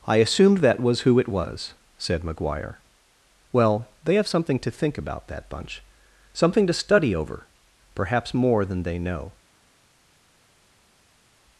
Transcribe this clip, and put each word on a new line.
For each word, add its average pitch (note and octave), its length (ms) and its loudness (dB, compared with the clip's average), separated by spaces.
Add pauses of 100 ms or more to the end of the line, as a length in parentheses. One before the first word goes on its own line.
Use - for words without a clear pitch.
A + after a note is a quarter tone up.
"I A2 120 2
assumed F#3+ 420 6
that B2 200 4
was A#2+ 220 0
who B2 180 4
it B2 80 0
was," E2+ 480 -6 (200)
said E2 280 -4
McGuire. D#2+ 540 -6 (720)
"Well, A2+ 360 2 (160)
they F3 120 0
have G#3 120 0
something E3 300 -2
to B2 140 -4
think D3 260 -4
about, - 300 -10
that D2 200 -12
bunch; - 360 -12 (500)
something F#3 320 2
to F3 80 0
study D#3+ 420 2
over... D2 320 -6 (460)
Perhaps A2+ 400 -4
more B2 320 2
than F#2 180 -4
they E2+ 140 -4
know. F2 360 -6 (2250)